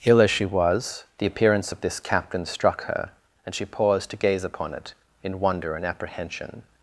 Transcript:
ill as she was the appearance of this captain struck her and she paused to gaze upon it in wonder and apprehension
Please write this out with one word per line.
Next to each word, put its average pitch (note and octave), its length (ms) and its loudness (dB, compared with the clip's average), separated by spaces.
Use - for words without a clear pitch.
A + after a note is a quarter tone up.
ill A#2 180 8
as G#2 100 6
she - 140 0
was F#2 600 0
the G2+ 80 0
appearance G#2 460 2
of - 100 -10
this - 180 -4
captain F2+ 460 -2
struck - 400 0
her - 260 -6
and F#2+ 80 -10
she G#2 120 -6
paused G2+ 460 0
to G2+ 60 -10
gaze G2 260 0
upon E2 300 -8
it - 200 -14
in F#2+ 160 -6
wonder F2+ 360 0
and E2+ 100 -6
apprehension F2 800 -8